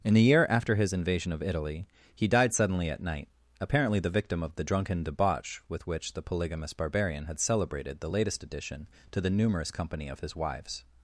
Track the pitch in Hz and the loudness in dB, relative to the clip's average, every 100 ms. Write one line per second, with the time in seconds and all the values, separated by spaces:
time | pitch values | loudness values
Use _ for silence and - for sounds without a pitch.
0 | 110 110 117 156 165 117 - 104 98 92 | 6 8 8 8 6 2 2 2 2 2
1 | 85 90 90 78 82 80 76 78 98 _ | 0 0 0 -2 -2 -2 -4 -6 -10 _
2 | - - 110 120 127 - 107 90 85 71 | -20 -2 4 4 4 2 2 2 0 -2
3 | 87 76 69 _ _ _ 98 143 131 104 | -4 -6 -10 _ _ _ 0 0 2 2
4 | 85 98 - 87 80 - 78 98 98 87 | 2 0 0 -4 -4 -6 -2 0 0 -2
5 | 78 73 98 73 - - _ 82 - 80 | -4 0 2 2 -6 -14 _ -8 -4 -6
6 | - - - 87 85 80 76 - 80 101 | -6 -10 -4 -4 -2 -4 -8 -6 -2 0
7 | 98 73 76 82 - 113 90 71 65 71 | -2 -4 -8 -4 0 0 0 -4 -8 -8
8 | 78 98 104 - 76 73 - - 76 - | -4 0 0 -4 -10 -10 -10 -12 -14 -18
9 | - 98 92 98 113 90 73 - 82 78 | -8 -4 0 2 2 0 -4 -6 -6 -6
10 | 71 - 78 78 80 65 - - _ _ | -8 -8 -10 -6 -6 -6 -12 -14 _ _